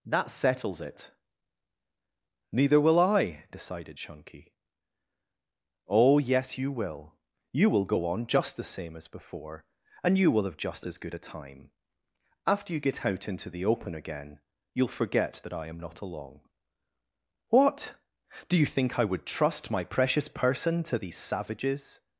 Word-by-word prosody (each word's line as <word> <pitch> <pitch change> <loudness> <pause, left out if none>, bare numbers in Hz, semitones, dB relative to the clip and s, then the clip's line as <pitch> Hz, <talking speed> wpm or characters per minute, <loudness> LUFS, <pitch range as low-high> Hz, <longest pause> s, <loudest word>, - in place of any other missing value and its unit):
"That - - 0
settles - - +2
it. - - -10 1.4
Neither 140 +5 +4
will 160 +3 +5
I," 180 - +2
decided - - -7
Chunky. 75 0 -13 1.3
"Oh, 120 +9 +6
yes 130 -1 +1
you 135 +2 -3
will. 80 - -8 0.3
You 190 - +4
will 100 - +2
go 85 - -1
on 90 +8 -3
just - - +2
the - - -6
same 85 -3 +1
as 80 0 -9
before, 80 -1 -14 0.4
and 180 +2 +3
you 190 -3 +5
will 110 -2 +1
have 90 -5 -7
just - - -5
as - - -5
good - - -10
a - - -8
time. 70 0 -9 0.7
After 200 -3 0
you 155 - -2
get 135 -2 -2
out 95 0 -2
into 95 -3 -5
the 90 +2 -7
open 110 -7 -1
again 75 -2 -11 0.3
you'll 130 -1 +1
forget - - -2
that - - -10
I 80 - -7
am 80 +1 -12
not 85 -1 -12
along." 75 -9 -12 1.1
"What! 280 +4 +3 0.5
Do 180 - +3
you 150 -4 +4
think 130 -2 -2
I 120 - +4
would 95 -2 -5
trust - - +1
my - - -1
precious 130 +3 +1
person 150 +7 +1
to 140 -8 0
these 95 -5 -4
savages?" 135 +6 +1
115 Hz, 155 wpm, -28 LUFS, -, 1.4 s, Oh